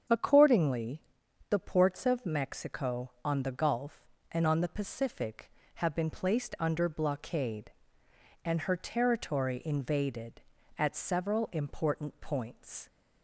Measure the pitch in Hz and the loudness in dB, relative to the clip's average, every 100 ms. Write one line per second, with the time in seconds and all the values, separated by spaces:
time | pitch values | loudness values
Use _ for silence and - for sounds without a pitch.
0 | _ 233 - 285 294 220 151 123 113 151 | _ 0 6 8 10 8 4 0 -4 -8
1 | _ _ _ _ - 202 - 185 185 - | _ _ _ _ -4 -4 0 4 4 4
2 | 254 247 175 156 135 - 147 - 131 123 | -2 0 0 -2 -2 -6 -10 -4 -4 -4
3 | 127 _ 147 139 131 127 156 123 143 - | -8 _ -2 0 -2 0 0 0 -4 -14
4 | - _ _ 170 165 160 175 - 202 - | -20 _ _ 0 2 2 0 -4 -8 -4
5 | 262 - 110 - - - _ - 170 151 | -4 -2 -6 -6 -20 -20 _ -2 -2 0
6 | 160 - 185 233 - - 165 160 175 156 | -2 -2 0 0 -2 -2 -2 0 0 0
7 | 156 143 - 160 123 107 - _ _ _ | -2 -2 -4 -2 -2 -4 -10 _ _ _
8 | _ _ - - 165 165 - 180 - 240 | _ _ -20 -10 -4 -2 0 -4 -2 0
9 | 247 233 - 139 131 127 160 147 127 147 | 2 0 -2 -2 -2 -2 -2 -4 0 0
10 | 143 117 117 - - _ _ - 151 - | 0 -4 -12 -16 -20 _ _ -2 -2 -2
11 | - 180 185 214 226 165 147 - 156 - | -4 -2 0 -2 -2 -4 -6 -2 -2 0
12 | 147 - - 139 117 - - - - _ | -6 -10 -6 -4 -4 -12 -16 -16 -16 _
13 | _ _ | _ _